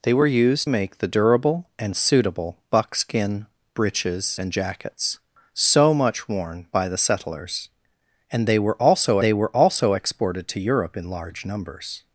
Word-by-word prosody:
They 120 - +2
were 145 +4 +5
used 130 +2 +2
make 100 -7 -2
the - - -3
durable 125 +11 +2
and 105 -6 -6
suitable 90 - +1
buckskin 105 -1 -1 0.3
breeches 95 -3 -2
and 95 -1 -6
jackets - - -4 0.4
so 150 +1 +6
much 130 -6 -1
worn 90 -5 -7
by 95 -1 0
the 90 - -6
settlers; - - -2 0.6
and 115 -2 -2
they 110 -2 +3
were 105 +1 0
also 100 - +4
they 110 0 +3
were 105 +1 0
also - - +4
exported 90 -1 -3
to 100 - -5
Europe 115 +1 -1
in 90 -1 -9
large 85 -1 -10
numbers. 100 -4 -9
105 Hz, 155 wpm, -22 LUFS, 95-120 Hz, 0.6 s, so